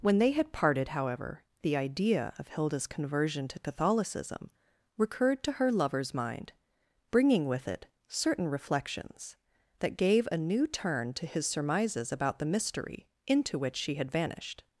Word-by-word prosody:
When 205 -1 +5
they 240 +5 +6
had 310 +1 0
parted, 140 -5 +3
however, 135 -5 -4 0.2
the 150 -3 +1
idea 175 +10 +1
of - - -10
Hilda's 150 -4 -2
conversion 145 -1 -2
to - - -10
Catholicism 190 +8 -1 0.5
recurred 255 +5 +2
to 295 - 0
her 260 -2 +3
lover's 140 - 0
mind, 120 -4 -5 0.6
bringing 240 - +6
with 130 +1 -3
it - - -6 0.2
certain 315 - +1
reflections, 140 -1 -4 0.4
that - - -2
gave 210 +5 +5
a 165 - +1
new 190 - +2
turn 150 - -2
to 165 - -5
his 160 -2 -3
surmises 155 - 0
about 140 -1 -1
the 150 - -2
mystery 210 +8 -2 0.2
into 270 - +2
which 130 -2 -3
she 145 +2 -2
had 135 -2 -4
vanished. 165 -1 -3
160 Hz, 155 wpm, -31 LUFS, 140-220 Hz, 0.6 s, they